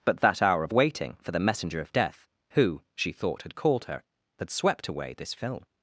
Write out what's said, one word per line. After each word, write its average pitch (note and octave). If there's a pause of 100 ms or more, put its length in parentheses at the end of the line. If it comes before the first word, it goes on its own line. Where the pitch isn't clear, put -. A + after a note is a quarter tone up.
But A2
that G#2
hour F#2
of E2+
waiting B2
for -
the E2+
messenger F2+
of D2
death, - (240)
who, F2+ (120)
she -
thought, -
had -
called C#3
her, C2+ (360)
had F2+
swept -
away C#2
this -
film. A#2+ (180)